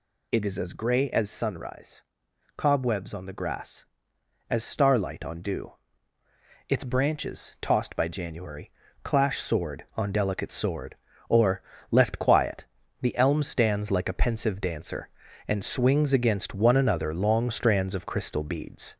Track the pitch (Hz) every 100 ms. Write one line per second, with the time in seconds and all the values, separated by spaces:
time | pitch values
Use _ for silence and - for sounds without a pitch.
0 | _ _ _ 117 104 95 90 90 117 123
1 | 139 113 104 - 110 87 - - - -
2 | _ _ _ _ _ - 147 143 127 104
3 | 104 98 95 92 87 65 - - _ _
4 | _ _ _ _ _ 120 - - 139 127
5 | 76 76 73 85 98 87 50 _ _ _
6 | _ _ _ _ _ _ _ 135 127 127
7 | 143 151 - 101 - _ - 113 107 -
8 | 85 90 85 82 90 71 - _ _ _
9 | - 143 139 - - 110 82 69 - -
10 | 101 101 98 95 80 - 101 80 65 -
11 | _ _ _ 117 104 95 _ - - 120
12 | 123 - - 92 64 - - _ _ _
13 | 127 - 131 151 143 - 110 104 104 95
14 | - - 123 113 113 95 92 78 - 69
15 | - _ - - - 104 - - 123 143
16 | 147 135 117 101 - 98 113 135 131 85
17 | 80 82 104 113 123 - 117 101 95 92
18 | - 107 - 78 76 82 50 - -